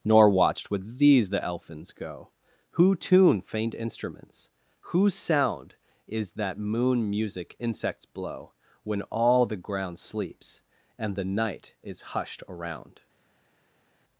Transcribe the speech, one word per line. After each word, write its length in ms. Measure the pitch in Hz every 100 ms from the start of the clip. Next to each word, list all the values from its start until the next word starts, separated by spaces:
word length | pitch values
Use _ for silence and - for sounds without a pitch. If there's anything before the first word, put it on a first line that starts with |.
Nor 260 | 107 110 107
watched 420 | 95 82 - -
with 260 | 98 98 127
these 320 | 147 135 98
the 140 | 95
elfins 480 | 90 87 - 78 85
go 380 | - 80 71 - _ _ _ _
Who 240 | - 185
tune 460 | 190 - 185 180 104
faint 340 | - 110 113
instruments? 760 | - 113 - 98 - - - - _ _ _
whose 340 | - 180 202
sound 640 | - - 151 127 76 65 _ _ _ -
Is 240 | 110 104
that 260 | - 98 92
moon 500 | 104 113 123 123 107
music 480 | 104 107 92 87 -
insects 480 | 120 110 101 - -
blow 460 | - 90 67 76 _ _ _
When 200 | 104 104
all 420 | - 110 120 127
the 140 | 117 101
ground 400 | 87 98 92 85
Sleeps, 640 | - 107 92 - - - _ _ _ -
and 180 | 107 98
the 80 |
night 500 | 95 98 113 73 - _
is 180 | 98 92 - 110
hushed 260 | 85 - -
around? 540 | 87 85 73 - - _ _ _ _ _ _ _ _ _ _ _